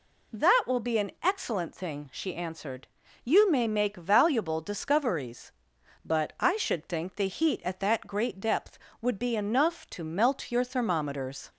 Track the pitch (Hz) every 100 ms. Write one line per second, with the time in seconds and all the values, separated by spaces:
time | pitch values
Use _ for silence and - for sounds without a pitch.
0 | _ _ _ 208 302 494 - 254 214 226
1 | 202 _ 349 392 - 208 170 - 175 147
2 | 147 - 190 165 170 160 147 131 - _
3 | _ - - 349 415 277 233 214 208 196
4 | 165 214 320 254 160 160 156 208 - 294
5 | 285 165 127 120 - _ _ _ _ -
6 | 151 160 151 - 143 208 - 170 - 160
7 | 180 - 196 - 320 254 180 180 196 226
8 | 196 202 240 180 220 180 - - - -
9 | 240 202 247 220 202 240 320 330 - -
10 | 160 170 240 277 - 240 247 254 226 165
11 | 147 139 131 139 -